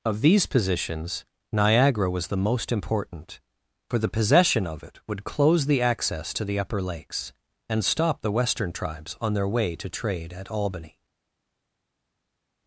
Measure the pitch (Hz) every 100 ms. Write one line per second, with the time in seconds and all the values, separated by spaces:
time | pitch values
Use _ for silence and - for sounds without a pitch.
0 | 113 107 139 202 - 127 95 87 - 80
1 | 82 - - _ _ 107 104 113 139 113
2 | 92 90 - 95 98 120 - 110 - 110
3 | - 80 - - _ _ _ _ _ 120
4 | 107 110 107 151 180 113 87 80 - -
5 | - 98 - - 147 170 139 135 123 120
6 | - 80 - - 101 101 98 104 92 82
7 | - - - _ _ _ - 110 104 -
8 | 165 - 107 104 123 - 92 - 85 78
9 | 76 - 110 104 98 117 98 82 92 -
10 | 110 90 82 90 95 107 101 90 80 _
11 | _ _ _ _ _ _ _ _ _ _
12 | _ _ _ _ _ _